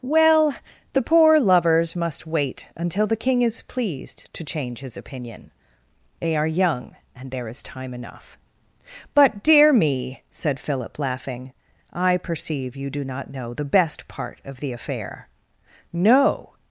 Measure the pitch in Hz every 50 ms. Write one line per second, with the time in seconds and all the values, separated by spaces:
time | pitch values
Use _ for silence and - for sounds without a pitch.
0 | - 254 302 320 320 320 320 311 311 302 247 - _ - - _ _ _ - 277
1 | 233 - 320 330 320 311 311 311 254 196 185 175 160 170 160 165 170 165 - 175
2 | 170 165 160 - - 160 160 151 143 131 - - - - _ - 170 175 165 196
3 | 214 202 226 214 - 254 254 247 247 233 220 - - - - 254 247 202 147 131
4 | - - - - - - - - 160 - - 160 131 123 120 110 139 127 - -
5 | 113 - 143 127 123 117 104 - - - _ _ _ _ _ _ _ _ _ _
6 | _ _ _ _ - 165 160 151 156 160 160 170 190 170 139 123 - - - -
7 | _ _ _ 120 127 131 127 127 120 110 123 - - - - 131 131 131 123 123
8 | 120 90 85 - - - - _ _ _ _ _ _ _ _ _ _ - - -
9 | - _ _ 285 285 - - 208 - 302 320 294 294 302 285 226 160 147 135 131
10 | 123 127 131 - _ _ - - - 156 135 - - - 143 131 117 - - -
11 | 147 131 127 127 - 135 123 123 127 127 _ _ _ _ _ _ _ _ _ -
12 | 180 185 180 180 - - 165 - - - 156 139 131 127 123 135 139 139 135 143
13 | 139 135 127 135 - - 135 135 123 117 120 135 147 139 - 190 170 151 - -
14 | - - - - 127 120 - - _ 139 135 123 147 135 120 117 - - 135 117
15 | 101 - - - - _ _ _ _ _ _ _ _ _ _ _ _ _ - 170
16 | 180 208 247 269 277 185 117 - - - _ _ _ _